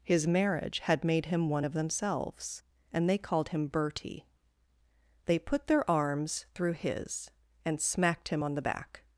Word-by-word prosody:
His 170 -3 +3
marriage 190 +3 +2
had 165 -1 +2
made 160 -2 +2
him 170 -2 +1
one 150 0 +1
of 150 - -2
themselves 160 - -2 0.3
and 170 +2 +2
they 195 - +4
called 160 -5 -1
him 155 -4 -1
Bertie. 150 - -3 1.0
They 170 -1 +4
put 285 - -3
their 300 - +4
arms 150 -1 +1
through 175 -1 0
his 145 - -5 0.3
and 155 -2 -1
smacked 170 0 +2
him 150 -3 0
on 145 -1 -2
the 145 - -2
back. - - -5
165 Hz, 165 wpm, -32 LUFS, 150-175 Hz, 1.0 s, they